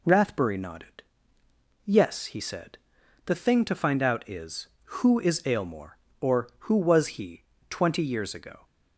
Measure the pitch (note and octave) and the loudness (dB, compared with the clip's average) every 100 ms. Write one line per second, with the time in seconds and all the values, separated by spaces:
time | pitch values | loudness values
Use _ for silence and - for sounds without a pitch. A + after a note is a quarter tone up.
0 | E3 F3+ G3+ - A#2+ F#2+ F#2 E2 - - | 6 4 4 0 -2 -2 -8 -12 -18 -20
1 | _ _ _ _ _ _ _ _ - G#3 | _ _ _ _ _ _ _ _ 2 4
2 | D3+ - - A2 - F2+ - - _ _ | 4 -2 -10 -10 -8 -10 -14 -20 _ _
3 | _ _ - E3+ - A#3+ A3+ F#3 D3+ C#3 | _ _ -6 -2 2 2 2 -2 0 2
4 | C3 A#2 - F#2 D#2+ - - _ _ - | 0 -2 -6 -12 -10 -14 -16 _ _ 0
5 | B3 A#3 F3 D#3+ C#3 A2+ F2+ D#2+ D2+ _ | 2 4 2 0 -2 -2 -2 -10 -16 _
6 | _ _ C3+ B2 A#2 _ - G#3+ E3+ E3 | _ _ 0 0 0 _ 0 0 6 4
7 | D3+ - F#2 E2+ _ _ _ - E3+ D#3+ | 4 -8 -12 -14 _ _ _ -2 0 0
8 | D3 A#2 G2 F2 - - _ _ _ | -2 -4 -6 -10 -16 -20 _ _ _